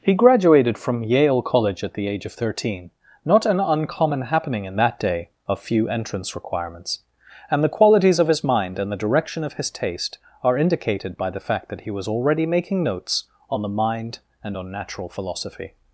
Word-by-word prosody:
He 195 Hz, -, +4 dB
graduated 170 Hz, -, +7 dB
from 120 Hz, -2 st, -3 dB
Yale 130 Hz, +2 st, +4 dB
College 105 Hz, -7 st, +1 dB
at -, -, -5 dB
the 100 Hz, -1 st, -4 dB
age 100 Hz, -1 st, -5 dB
of -, -, -9 dB
thirteen, 105 Hz, -5 st, -4 dB, 0.3 s
not 215 Hz, +8 st, +5 dB
an 205 Hz, -4 st, +3 dB
uncommon 155 Hz, -5 st, 0 dB
happening 130 Hz, -6 st, -2 dB
in 95 Hz, 0 st, -10 dB
that 120 Hz, +1 st, +2 dB
day 85 Hz, -1 st, -2 dB, 0.2 s
of -, -, -2 dB
few 115 Hz, 0 st, 0 dB
entrance 110 Hz, -5 st, -5 dB
requirements, 85 Hz, 0 st, -6 dB, 0.5 s
and 145 Hz, -, +2 dB
the 155 Hz, -, 0 dB
qualities 210 Hz, -4 st, +7 dB
of 170 Hz, -2 st, +4 dB
his 160 Hz, -2 st, +2 dB
mind 100 Hz, -9 st, 0 dB
and 100 Hz, +1 st, -3 dB
the 105 Hz, 0 st, -6 dB
direction 160 Hz, +8 st, 0 dB
of 150 Hz, -, -6 dB
his -, -, -3 dB
taste -, -, -5 dB, 0.3 s
are 125 Hz, 0 st, +3 dB
indicated 105 Hz, -, -1 dB
by 95 Hz, -, -2 dB
the 95 Hz, +1 st, -10 dB
fact -, -, -3 dB
that -, -, -10 dB
he 110 Hz, -, -8 dB
was 100 Hz, -1 st, -6 dB
already 145 Hz, +9 st, +1 dB
making 175 Hz, +3 st, 0 dB
notes 95 Hz, -, -1 dB, 0.3 s
on -, -, -2 dB
the 105 Hz, -, -4 dB
mind 115 Hz, +2 st, -2 dB, 0.3 s
and 100 Hz, -2 st, -7 dB
on 95 Hz, 0 st, -9 dB
natural 100 Hz, 0 st, -8 dB
philosophy. -, -, -8 dB
120 Hz, 190 wpm, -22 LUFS, 100-160 Hz, 0.5 s, graduated